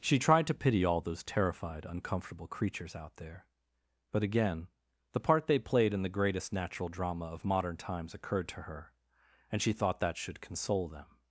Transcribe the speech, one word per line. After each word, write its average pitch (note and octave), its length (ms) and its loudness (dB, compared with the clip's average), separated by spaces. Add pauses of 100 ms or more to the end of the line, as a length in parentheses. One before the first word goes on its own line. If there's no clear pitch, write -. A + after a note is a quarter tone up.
She C#3 140 4
tried D#3+ 300 6
to D#3+ 80 0
pity A2 280 4
all F2 160 4
those E2 220 -6
terrified E2+ 640 -2
uncomfortable E2+ 640 -6
creatures - 480 -4
out D#2 220 -12
there, E2 280 -14 (640)
but G#2+ 140 0
again G2+ 440 0 (440)
the - 80 -2
part D#3+ 260 4
they C#3+ 140 4
played A2+ 340 4
in G2 80 0
the F#2 160 -2
greatest G2 340 2
natural F2+ 380 -2
drama F2 360 -4
of E2 200 -8
modern F#2 320 2
times E2+ 380 -6
occurred F#2 340 -2
to - 140 -10
her, D2+ 300 -12 (580)
and G#2 100 0
she - 120 2
thought F#2+ 260 2
that E2 180 0
should - 240 -10
console F#2 460 -2
them. D2+ 320 -14 (120)